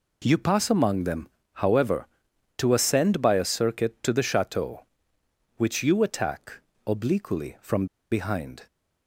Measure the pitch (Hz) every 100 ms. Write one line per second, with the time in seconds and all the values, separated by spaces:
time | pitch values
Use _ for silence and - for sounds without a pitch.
0 | _ _ 123 160 - 208 - 208 113 98
1 | 87 80 73 _ _ - 98 120 123 82
2 | - _ _ _ _ - 123 120 - 139
3 | 180 175 123 98 90 - 117 - 113 _
4 | - 120 131 107 92 - 69 - _ _
5 | _ _ _ _ _ _ 113 - 135 202
6 | 220 - 82 69 - - _ _ - 107
7 | 117 180 - 87 71 - - 104 95 _
8 | _ 110 95 95 67 64 - _ _ _